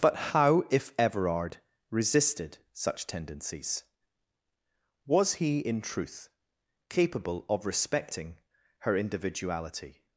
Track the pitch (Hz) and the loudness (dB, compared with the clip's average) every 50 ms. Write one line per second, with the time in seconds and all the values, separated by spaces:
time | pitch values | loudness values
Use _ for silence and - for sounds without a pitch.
0 | - 156 - - - - - 156 147 143 156 180 170 - - 139 - - _ - | 6 4 4 2 -6 0 4 4 6 6 6 4 2 2 0 0 0 0 _ 2
1 | 117 110 - 101 92 87 85 85 85 87 - - _ _ _ _ _ _ 113 110 | 2 2 2 2 0 2 0 0 -2 -4 -8 -12 _ _ _ _ _ _ -2 0
2 | 110 - - 147 143 - - - 82 76 - - _ _ _ - - - - - | 0 4 4 4 4 4 0 -2 -8 -10 -10 -20 _ _ _ -4 -2 -2 -2 -2
3 | - - - 85 80 73 73 71 - - - 76 - - - - - _ _ _ | -8 -8 -8 -8 -8 -10 -10 -10 -8 -8 -8 -8 -6 -6 -6 -6 -8 _ _ _
4 | _ _ _ _ _ _ _ _ _ _ _ _ _ _ _ _ _ _ _ _ | _ _ _ _ _ _ _ _ _ _ _ _ _ _ _ _ _ _ _ _
5 | _ 135 151 185 202 185 - - 170 151 147 147 - 117 113 110 - - - - | _ 2 4 4 4 4 2 0 0 0 0 0 0 0 -2 -2 -4 -4 -6 -6
6 | 82 - - - - _ _ _ _ _ _ _ _ _ _ _ _ _ - 180 | -6 -6 -10 -16 -18 _ _ _ _ _ _ _ _ _ _ _ _ _ 2 2
7 | 175 170 - 113 90 87 87 87 - - 104 95 104 101 - - - - - 151 | 2 2 0 -4 -4 -4 -4 -4 0 0 -2 0 0 -2 -2 -2 0 0 -2 -2
8 | - - - 95 80 82 85 _ _ _ _ _ _ _ _ _ - 120 101 95 | -2 -4 -10 -10 -10 -12 -14 _ _ _ _ _ _ _ _ _ 0 2 2 2
9 | 101 104 104 92 87 95 85 - 98 90 87 82 82 78 - - - 69 - _ | 2 0 -4 -4 -4 -4 -4 -4 -4 -4 -4 -4 -6 -8 -10 -12 -12 -14 -16 _
10 | _ _ _ | _ _ _